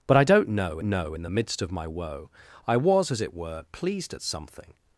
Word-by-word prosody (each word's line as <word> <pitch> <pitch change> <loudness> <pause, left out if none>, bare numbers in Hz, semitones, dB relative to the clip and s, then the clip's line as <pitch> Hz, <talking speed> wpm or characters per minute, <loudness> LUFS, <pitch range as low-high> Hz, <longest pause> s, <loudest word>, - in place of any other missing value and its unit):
But 135 - +8
I 140 - +9
don't 200 +7 +6
know 95 -7 -2
know 90 -7 -2
in 80 +1 -9
the 85 - -9
midst 100 +3 -2
of 95 -2 -4
my 80 -3 -6
woe 80 -3 -9 0.4
I 115 - +3
was, 190 +2 +4
as 115 -4 -2
it - - -4
were, 80 -1 -9
pleased 185 0 -5
at - - -12
something.... - - -8
100 Hz, 230 wpm, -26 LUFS, 80-140 Hz, 0.4 s, I